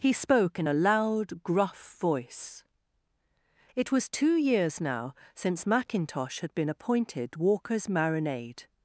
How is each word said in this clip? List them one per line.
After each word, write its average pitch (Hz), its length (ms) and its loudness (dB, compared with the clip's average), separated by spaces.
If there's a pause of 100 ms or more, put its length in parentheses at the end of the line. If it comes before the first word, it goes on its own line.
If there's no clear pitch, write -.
He 269 120 4
spoke 220 460 2
in 160 120 0
a 147 80 2
loud, 214 640 0
gruff - 580 -2
voice. - 640 -4 (1120)
It 254 160 -2
was 262 180 2
two 330 280 2
years 233 420 2
now 127 360 -4 (180)
since 180 320 -4
Mackintosh 185 760 -2
had 170 120 -8
been 156 160 0
appointed 160 680 -2
Walker's 202 520 0
marinade. 156 800 -2 (180)